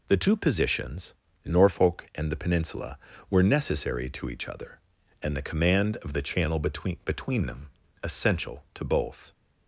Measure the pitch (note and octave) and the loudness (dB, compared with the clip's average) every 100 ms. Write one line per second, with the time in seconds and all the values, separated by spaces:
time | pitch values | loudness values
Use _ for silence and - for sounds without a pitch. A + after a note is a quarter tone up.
0 | _ F#2 - A3 - F#2 C2 - B1 E2 | _ 2 4 2 2 2 0 -2 -4 -10
1 | - _ _ _ - F2 G2 - F#2 - | -12 _ _ _ 0 6 6 6 2 2
2 | - - D#2 D2+ - E2+ E2 - - C#2 | -12 -6 -4 -2 0 0 0 -4 -10 -12
3 | - - - F#2+ F#2 D3 - C#2 - B1 | -18 -20 0 4 4 4 2 0 0 -4
4 | B1+ - B1+ A#1 - - - - _ _ | -6 -6 -8 -6 -8 -8 -14 -16 _ _
5 | _ _ D2+ C#2 C2 D#2 E2+ F#2+ G#2 G#2+ | _ _ -6 -4 -4 0 2 4 2 -4
6 | - C#2+ C#2 - D#2+ D#2+ D2+ - F#2+ E2 | -4 -4 -2 -2 0 0 -2 -2 -6 -6
7 | - D#2 - B2+ C#2 B1 C#2+ _ _ _ | -6 -6 -2 -2 -2 -6 -14 _ _ _
8 | F#2+ - A2 F2+ - C2 _ - C#2+ D#2 | 0 2 2 0 -4 -8 _ -10 0 0
9 | A1 - - _ _ _ | 0 -10 -20 _ _ _